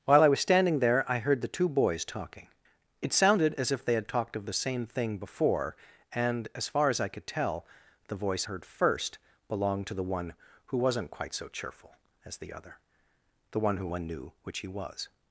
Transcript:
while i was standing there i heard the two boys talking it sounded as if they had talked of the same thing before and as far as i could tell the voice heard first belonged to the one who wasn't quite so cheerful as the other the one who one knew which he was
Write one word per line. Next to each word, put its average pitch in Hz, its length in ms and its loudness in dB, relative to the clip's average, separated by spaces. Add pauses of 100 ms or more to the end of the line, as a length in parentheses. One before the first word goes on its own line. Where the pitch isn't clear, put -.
while 147 180 8
i 151 60 8
was 139 100 4
standing 180 400 4
there 123 300 4
i 123 100 0
heard 127 220 2
the 117 140 -6
two 175 140 0
boys 117 340 2
talking - 440 -10 (560)
it - 100 -4
sounded 190 460 4
as 127 120 0
if 127 140 -2
they 120 100 2
had 110 140 -2
talked 117 260 -2
of 104 120 -6
the 101 60 -6
same 123 340 -4
thing 110 320 -4
before 92 580 0 (360)
and 120 420 -2
as - 140 -8
far 143 200 0
as 123 120 0
i 101 80 -2
could - 180 -12
tell 98 400 -4 (400)
the 110 80 -6
voice 95 340 -2
heard 92 220 -8
first - 540 0 (300)
belonged 101 400 -2
to 104 60 -6
the 95 80 -2
one 90 320 -4 (320)
who 127 100 -4
wasn't 120 340 0
quite - 240 -8
so - 140 -10
cheerful - 480 -14 (280)
as - 120 -14
the 82 160 -12
other - 260 -16 (720)
the 110 80 -2
one 104 180 2
who 92 120 -4
one 85 180 -4
knew 78 240 -8 (120)
which - 160 -10
he - 80 -10
was 95 420 -10 (220)